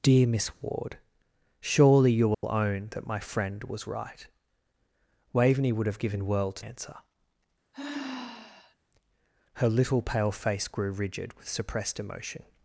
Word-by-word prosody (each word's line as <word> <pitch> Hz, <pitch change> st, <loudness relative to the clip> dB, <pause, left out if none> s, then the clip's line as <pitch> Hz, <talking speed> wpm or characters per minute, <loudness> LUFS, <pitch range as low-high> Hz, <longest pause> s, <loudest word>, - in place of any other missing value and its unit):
Dear 130 Hz, -2 st, +8 dB
Miss 115 Hz, -4 st, 0 dB
Ward, -, -, -7 dB, 0.6 s
surely 135 Hz, -3 st, +7 dB
you 115 Hz, 0 st, +4 dB
will 105 Hz, 0 st, -2 dB
own 105 Hz, -2 st, -1 dB
that -, -, -9 dB
my 105 Hz, -2 st, -4 dB
friend 100 Hz, +1 st, -5 dB
was 125 Hz, -4 st, -8 dB
right." -, -, -9 dB, 1.0 s
Waveney 130 Hz, +1 st, +4 dB
would 110 Hz, -1 st, -1 dB
have 105 Hz, -1 st, -3 dB
given 105 Hz, -4 st, -3 dB
worlds 100 Hz, +1 st, -2 dB
answer. 115 Hz, +3 st, -12 dB, 2.6 s
Her 120 Hz, -, +1 dB
little 125 Hz, +1 st, +2 dB
pale 105 Hz, -3 st, 0 dB
face 105 Hz, -1 st, -2 dB
grew 100 Hz, -2 st, -4 dB
rigid 100 Hz, 0 st, -6 dB
with -, -, -23 dB
suppressed -, -, -4 dB
emotion. -, -, -10 dB
110 Hz, 130 wpm, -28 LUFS, 100-125 Hz, 2.6 s, Dear